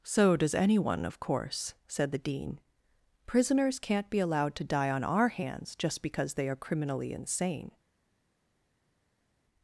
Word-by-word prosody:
"So 195 -5 +6
does 155 -2 +2
anyone, 200 -1 +3
of - - -8
course," - - -3
said 145 -1 -1
the 135 - -1
Dean. 140 0 -6 0.7
"Prisoners 265 +2 +4
can't 205 -5 -1
be 210 - -1
allowed 155 -6 +1
to - - -5
die 140 -2 0
on 135 -1 -1
our 225 - +4
hands 185 -5 -7
just 165 -3 -2
because 145 -3 -3
they 140 -2 -2
are 135 - -2
criminally 140 - -4
insane. 180 - -3
165 Hz, 145 wpm, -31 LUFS, 140-205 Hz, 0.7 s, So